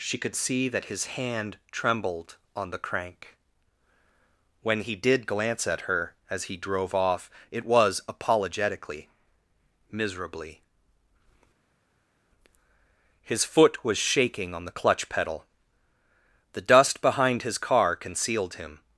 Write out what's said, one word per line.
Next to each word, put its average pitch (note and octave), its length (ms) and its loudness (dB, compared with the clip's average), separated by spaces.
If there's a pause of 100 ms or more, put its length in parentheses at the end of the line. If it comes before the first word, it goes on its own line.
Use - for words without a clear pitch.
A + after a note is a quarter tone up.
She - 140 -4
could A2+ 180 -6
see C3 320 -2
that A2+ 180 -2
his - 200 -6
hand A2+ 520 -6 (120)
trembled G2 680 -4 (180)
on F#2 160 -6
the F2+ 80 -8
crank. - 580 -8 (1300)
When A2 180 0
he G#2+ 140 -6
did B2 320 2
glance A2 400 -2
at E2 140 -2
her, F2 340 -4 (120)
as G2 180 -6
he F#2+ 120 -8
drove F#2+ 380 -4
off, F#2 340 0 (220)
it A#2 140 -8
was A2+ 420 4
apologetically, G2 1000 -2 (840)
miserably. F2 720 -6 (2500)
His - 220 -2
foot - 400 6
was G#2+ 160 0
shaking G#2 560 0
on E2+ 100 -10
the - 120 -12
clutch - 320 2
pedal. E2 360 -4 (1080)
The G2 100 -8
dust B2+ 380 8
behind B2+ 420 2
his A2+ 160 -4
car F#2+ 380 2
concealed F#2+ 580 -4
him. D#2 240 -14 (200)